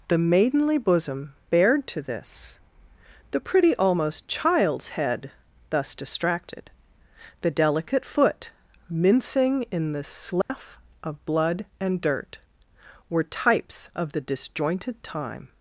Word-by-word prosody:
The 170 - +3
maidenly 240 - +4
bosom 155 - 0 0.2
bared 235 +12 +5
to - - -4
this, - - -9 0.7
the - - 0
pretty 365 -3 +4
almost 175 -5 +1
child's 335 +2 +2
head - - -3 0.4
thus - - -2
distracted, 170 +1 -4 0.7
the 170 - +2
delicate 160 - +1
foot 285 -1 +1 0.4
mincing 255 +9 +3
in 160 -4 -2
the 145 -1 -5
slough 190 - -5 0.2
of 155 -2 -9
blood 160 +5 0
and 185 -2 -1
dirt, 150 -5 -2 0.7
were 165 -1 +1
types 230 +8 0
of 170 -4 -4
the 155 - -2
disjointed 160 - -4
time. - - -8
175 Hz, 115 wpm, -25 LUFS, 160-245 Hz, 0.7 s, bared